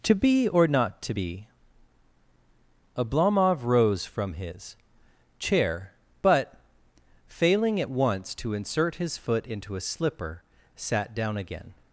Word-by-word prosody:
To 220 - +6
be 260 +3 +4
or 175 -4 +5
not 125 - +1
to - - -3
be." 95 0 -6 1.5
Oblomov 175 - +3
rose 115 -6 +3
from 100 -6 -5
his: 90 +2 -11 0.6
chair, 85 +4 0 0.3
but, - - +3 0.7
failing 200 - +2
at 135 - -3
once 125 -8 -1
to 110 -3 -5
insert 155 - -1
his 170 -4 -4
foot 115 0 -2
into 105 -3 -8
a 95 - -6
slipper, 90 - -4 0.3
sat 105 +1 -3
down 110 -2 -3
again. 95 -3 -10
115 Hz, 125 wpm, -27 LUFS, -, 1.5 s, To